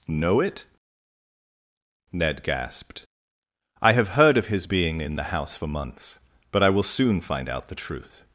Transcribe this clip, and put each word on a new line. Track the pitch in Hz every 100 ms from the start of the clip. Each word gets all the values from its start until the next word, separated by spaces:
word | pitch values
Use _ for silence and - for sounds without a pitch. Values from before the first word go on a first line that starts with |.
| -
"Know | 78 82 110
it?" | 190 - - _ _ _ _ _ _ _ _ _ _ _ _ _ _
Ned | 87 80 71
gasped. | - 67 64 - - - - _ _ _ _ _ _ _
"I | 110
have | 117 98
heard | 127 156 127
of | 98
his | 101
being | 87 95 85 80
in | 76 76
the |
house | 73 85 71
for | - 80
months, | 73 67 - - - _ _ _
but | 101
I | 98
will | 98
soon | 98 - 127 92
find | - 69 65
out | 64 -
the |
truth." | 76 - 69 - - _